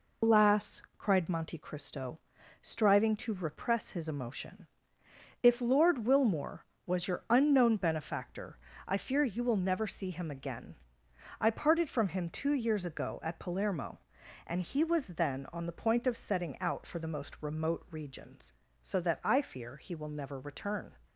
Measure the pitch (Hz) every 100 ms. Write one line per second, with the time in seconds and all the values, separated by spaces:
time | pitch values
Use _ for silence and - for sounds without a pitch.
0 | _ _ 226 214 208 208 - - - _
1 | - 190 165 170 160 165 - 147 - 139
2 | 127 127 _ _ - - - - 208 202
3 | 220 214 - 190 170 - - 233 - 175
4 | 156 143 120 - - - 165 _ _ _
5 | _ - - _ 240 240 240 269 339 269
6 | 214 269 247 160 139 170 _ _ - 180
7 | - 180 _ 269 294 269 233 220 170 160
8 | - 143 - - 92 - - - - 196
9 | - 269 277 185 240 208 185 185 214 -
10 | 185 170 165 135 135 117 - - - _
11 | _ _ - - 220 214 294 320 330 -
12 | 196 185 170 - 277 285 226 208 175 -
13 | 123 113 160 - - 180 208 170 98 -
14 | _ _ - - - 180 175 277 311 330
15 | 247 170 156 135 135 170 170 - - 240
16 | 247 - - 180 165 - 180 143 - 165
17 | 160 156 143 - 147 156 160 165 - 156
18 | 147 - - - - _ _ _ - 185
19 | 170 151 185 254 - 131 117 135 - 165
20 | 151 147 135 135 143 - 202 208 104 -
21 | _